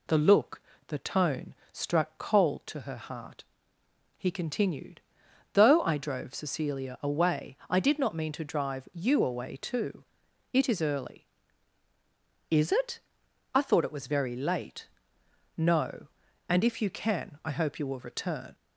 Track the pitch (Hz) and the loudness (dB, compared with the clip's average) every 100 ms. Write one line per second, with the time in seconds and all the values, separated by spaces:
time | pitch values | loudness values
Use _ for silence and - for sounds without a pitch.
0 | - 156 156 190 - - _ - - 147 | 2 2 6 6 4 -16 _ -20 -8 -8
1 | - 190 175 127 - - _ - - 170 | -2 0 0 -2 -8 -16 _ -12 0 0
2 | 151 _ - 208 165 - - 151 139 123 | 0 _ 2 4 4 0 -10 -10 -10 -10
3 | - 123 110 - - _ _ _ _ _ | -10 -10 -10 -18 -20 _ _ _ _ _
4 | _ _ 185 - 165 - 196 139 - - | _ _ -4 -2 -6 0 -2 -2 -10 -18
5 | _ _ _ _ _ - 226 330 175 147 | _ _ _ _ _ 6 8 8 4 -2
6 | 143 127 123 - 147 - 147 135 131 127 | -2 -6 -6 -10 -8 -4 -2 -2 -6 -4
7 | 143 147 175 147 - - - 185 220 302 | -4 2 2 0 -8 -16 0 2 2 2
8 | 247 160 156 147 151 151 139 135 - 170 | 0 0 -4 -4 -4 -2 -2 -4 -10 -4
9 | 190 285 143 123 120 - - 247 160 - | 2 4 2 0 -6 -8 -6 -4 -4 -8
10 | _ _ _ _ _ 254 269 185 151 143 | _ _ _ _ _ 0 2 0 0 -2
11 | 127 - _ _ _ _ _ _ _ _ | -6 -14 _ _ _ _ _ _ _ _
12 | _ _ _ _ _ 151 156 440 523 - | _ _ _ _ _ 0 2 0 0 -10
13 | _ _ _ _ _ 269 285 190 151 143 | _ _ _ _ _ -2 2 2 2 -6
14 | - 147 127 120 147 175 107 - - _ | -2 -2 -2 -2 -2 -2 -6 -14 -18 _
15 | _ _ _ _ _ - 160 165 131 - | _ _ _ _ _ 0 2 2 0 -8
16 | - _ _ _ - 180 233 - 208 - | -16 _ _ _ 0 2 2 0 -4 -2
17 | 226 175 - 143 151 135 156 - 139 131 | -2 -2 -6 -10 -8 -2 -2 -2 -6 -6
18 | 120 - 185 143 135 - _ | -8 -6 -6 -6 -10 -18 _